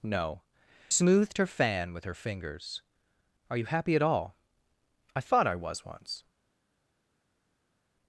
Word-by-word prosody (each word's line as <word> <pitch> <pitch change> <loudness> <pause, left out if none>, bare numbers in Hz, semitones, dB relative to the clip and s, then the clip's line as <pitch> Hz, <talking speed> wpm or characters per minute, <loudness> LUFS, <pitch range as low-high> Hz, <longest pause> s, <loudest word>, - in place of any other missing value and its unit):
"No." 95 -8 -3 0.5
Smoothed 195 +3 +5
her 195 - +4
fan 95 - 0
with 85 - -12
her 90 -2 -7
fingers. 90 -10 -8 0.7
"Are 120 - -2
you 115 - -1
happy 165 +3 +1
at 150 - +3
all?" 155 0 +1 0.8
"I - - -2
thought - - +4
I 90 - -2
was 85 - -8
once. - - -10
110 Hz, 125 wpm, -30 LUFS, -, 0.8 s, Smoothed